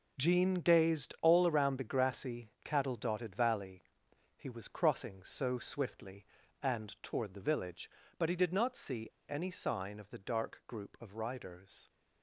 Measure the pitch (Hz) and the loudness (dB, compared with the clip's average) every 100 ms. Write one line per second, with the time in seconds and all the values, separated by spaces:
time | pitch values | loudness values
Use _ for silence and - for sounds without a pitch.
0 | _ - 143 180 185 185 165 170 165 156 | _ 0 2 4 4 2 6 6 6 0
1 | - - 165 175 175 151 139 131 110 131 | -4 2 6 6 6 4 2 0 -2 2
2 | 131 - 135 120 117 _ - 147 135 120 | 2 0 -6 -6 -10 _ -2 0 0 -2
3 | 123 107 113 - 120 107 95 92 _ _ | -2 -2 -4 2 2 2 -4 -12 _ _
4 | _ _ _ _ 139 113 - - 160 143 | _ _ _ _ -10 -8 -10 2 2 2
5 | 117 98 - - 127 123 - - 131 - | -6 -10 -12 -4 -2 -2 -4 -2 -4 -4
6 | 101 101 _ _ _ _ 135 117 107 - | -14 -14 _ _ _ _ 0 0 -4 -12
7 | - 147 107 95 107 143 90 - - - | -6 -4 -4 -4 0 0 -2 -8 -16 -16
8 | - _ 160 175 175 185 247 - - 120 | -20 _ -2 2 0 2 0 -2 -4 -4
9 | 113 _ - 147 185 - 147 107 95 104 | -6 _ -6 -4 -4 -4 -2 -2 -4 -8
10 | 101 110 104 113 113 - - 117 101 - | -10 -10 -2 -2 -2 -8 -8 -8 -8 -12
11 | 104 104 113 131 95 87 95 - - _ | -12 -6 -4 -4 -10 -14 -16 -18 -18 _
12 | _ _ | _ _